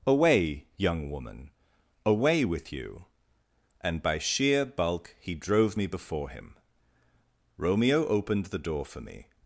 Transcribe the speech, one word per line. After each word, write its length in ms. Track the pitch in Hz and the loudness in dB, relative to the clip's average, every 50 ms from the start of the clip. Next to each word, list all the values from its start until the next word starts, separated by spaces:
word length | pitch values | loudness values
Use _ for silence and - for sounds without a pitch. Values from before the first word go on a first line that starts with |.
| - | 4
Away, 580 | 135 135 139 165 170 143 104 85 78 73 71 - _ _ | 4 4 4 6 6 6 4 4 0 -4 -8 -12 _ _
young 340 | - 95 87 85 82 73 71 | 0 0 0 0 0 -6 -8
woman: 400 | 71 69 62 55 50 57 69 73 _ _ _ _ _ _ _ _ _ _ _ | -8 -10 -10 -12 -14 -16 -18 -20 _ _ _ _ _ _ _ _ _ _ _
away 400 | 107 107 107 123 151 165 165 135 | 2 2 4 4 2 4 4 2
with 260 | 92 82 73 - - | 2 0 -4 -4 -8
you." 360 | 71 67 58 50 50 90 90 _ _ _ _ _ _ _ _ _ _ _ _ _ _ _ | -10 -10 -10 -10 -12 -16 -20 _ _ _ _ _ _ _ _ _ _ _ _ _ _ _
And 200 | - 87 82 82 | -4 -4 -4 0
by 160 | - 82 78 | 0 -2 -2
sheer 480 | 80 - - - - 135 139 139 139 139 | 0 -2 -4 -2 0 2 2 2 2 0
bulk, 480 | 139 - - 87 85 87 85 - - - _ | -2 -2 -2 0 0 0 -4 -6 -14 -20 _
he 160 | - 98 87 | -10 -10 -8
drove 420 | 73 - 92 104 107 113 104 98 | -8 -2 2 4 4 4 4 2
me 120 | 107 101 | -2 -4
before 420 | 87 92 87 - - 82 76 71 67 | -2 -4 -8 -8 -6 -6 -6 -6 -8
him. 260 | 64 53 50 - - _ _ _ _ _ _ _ _ _ _ _ _ _ _ _ _ _ _ _ _ | -10 -14 -16 -18 -20 _ _ _ _ _ _ _ _ _ _ _ _ _ _ _ _ _ _ _ _
Romeo 500 | - 78 87 98 107 117 127 143 160 160 | -2 0 2 2 4 4 4 4 2 2
opened 400 | - 107 104 101 - 107 101 92 | 2 0 0 0 0 -2 -2 -2
the 140 | 95 - 87 | -4 -8 -6
door 240 | 71 82 78 73 71 | -4 -4 -4 -4 -6
for 160 | - - 69 | -8 -12 -14
me. 240 | 82 95 87 - - _ _ _ _ | -14 -14 -16 -18 -20 _ _ _ _